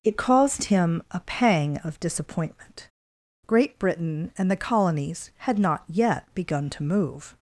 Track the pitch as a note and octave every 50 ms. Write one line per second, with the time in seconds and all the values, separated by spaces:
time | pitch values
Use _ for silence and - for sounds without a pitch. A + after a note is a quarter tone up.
0 | _ - A3 - - - B3+ C4 C#4 C#4 - - - - G3+ F#3+ F3 E3+ E3 E3+
1 | - _ - F3+ _ - - - A#3+ A#3 F#3+ D#3 C#3+ D3 D3 - - E3 D3+ -
2 | - E3 - - D3+ - - - D#3+ D#3 - _ - - _ - - _ _ _
3 | _ _ _ _ _ _ _ _ _ - A3 A3+ C4+ - _ _ - F#3 - E3+
4 | E3 D#3+ D#3 D3+ E3 - _ - F#3+ F#3 F#3+ - - - A#3+ G#3+ G3 F3+ D#3+ D3
5 | C#3 D3 E3+ - - - _ _ - - A#3+ G3+ G3+ F3 D3+ - - - D#3+ G3+
6 | A3+ A#3 E3 - - _ _ F#3 F3 - D3+ C#3+ D3 C#3+ - - D3 D3 F#3 G#3
7 | F3+ C3+ - C#3+ - - - _ _ _ _